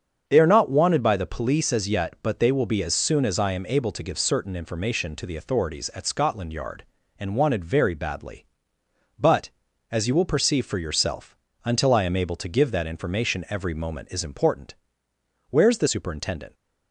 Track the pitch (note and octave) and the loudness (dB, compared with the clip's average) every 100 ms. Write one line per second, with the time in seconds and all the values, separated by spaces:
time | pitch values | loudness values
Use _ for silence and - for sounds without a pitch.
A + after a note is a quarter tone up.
0 | _ _ _ D3 D#3+ G#3+ D3+ C3+ F3 E3 | _ _ _ 6 8 6 6 4 4 4
1 | A2+ G2+ F2+ - A#2 D3+ - A#2 F#2+ G2+ | 4 2 0 -2 0 0 0 -2 0 0
2 | E2 - A2+ G#2 A#2+ C3+ G#2+ G#2 E2 - | -2 -4 -4 2 2 2 0 -2 -2 -2
3 | - D3+ A#2+ F#2 G2+ F#2 F#2 C#3 A2+ - | 0 0 0 0 0 -2 -2 -2 -2 -6
4 | E2 D#2 - C#3 G2 F2+ E2 E2+ G#2+ B2 | -8 -4 -2 -2 -2 -8 -6 -4 -4 -4
5 | E2 D2+ F2 D#2 - B2+ E2+ D2+ - G2 | -6 -8 -8 -10 -2 0 0 -4 -10 -8
6 | - - D3+ A2 E2+ D#2 A#1 G1+ - _ | -8 -2 -2 -2 -8 -8 -10 -12 -20 _
7 | _ _ G2 G#2+ D3+ A2+ E2 C3+ A2+ D#2 | _ _ -6 0 2 0 0 2 2 0
8 | D#2 D2 C#2 G#1+ _ _ _ _ _ _ | -6 -8 -12 -16 _ _ _ _ _ _
9 | _ _ C#3+ B2+ - _ _ _ _ A#2 | _ _ 2 2 0 _ _ _ _ -2
10 | G#2+ D3 F3+ C#3+ - C#3+ - G2 D#2 - | 2 0 2 0 0 0 0 -4 -2 -2
11 | - - - _ _ _ A#2+ A#2+ C3+ A#2 | -2 -4 -14 _ _ _ -2 2 4 4
12 | F2+ F#2 F2 F2 F#2 G2 C#3+ F#2+ D#2+ E2 | 4 0 -2 -4 -2 0 2 0 -4 -6
13 | F2+ G2+ A#2 F#2+ E2+ G#2 F2+ D#2+ E2 D2+ | -4 -2 -2 -4 -6 -4 -4 -4 -4 -6
14 | - E2+ D2+ C#2 D#3+ C#2 C2+ - _ _ | -8 -8 -8 0 0 0 -12 -20 _ _
15 | _ _ _ _ _ C3+ G#3+ A#3 D3+ - | _ _ _ _ _ 4 4 4 0 -2
16 | F#2 D2+ - E2 - _ _ _ _ | -6 -6 -6 -8 -10 _ _ _ _